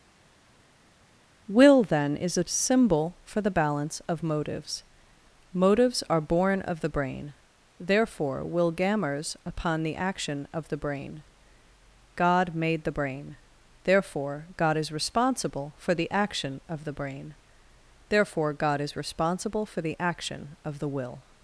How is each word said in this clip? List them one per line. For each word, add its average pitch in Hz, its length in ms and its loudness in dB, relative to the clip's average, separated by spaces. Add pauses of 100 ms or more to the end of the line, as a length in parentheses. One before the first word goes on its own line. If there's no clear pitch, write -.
(1500)
Will, 254 360 10
then, 147 320 0
is 175 240 -2
a 175 80 0
symbol 180 800 2
for - 180 -4
the 202 80 0
balance 151 580 0
of 165 160 -2
motives. 151 640 -4 (680)
Motives 208 560 4
are 160 100 4
born 185 420 2
of 165 200 -6
the 160 80 -2
brain. 139 420 -6 (480)
Therefore 170 640 0
will 170 260 2
gammers 170 760 -2
upon 160 360 -2
the 160 140 -2
action 151 560 -4
of 160 160 -8
the 156 80 -4
brain. 143 460 -8 (920)
God 180 400 2
made 160 300 0
the 156 80 -2
brain; 143 460 -6 (460)
therefore 151 640 0 (100)
God 156 180 2
is 156 160 -4
responsible 156 840 -2
for - 160 0
the 165 160 -2
action 196 580 -2
of 151 160 -8
the 147 80 -6
brain; 143 420 -10 (760)
therefore 165 420 2
God 147 300 0
is 147 120 -6
responsible 180 680 -4
for - 160 -6
the 160 180 -4
action 170 640 -6
of 147 160 -8
the 147 100 -4
will. 135 360 -6 (200)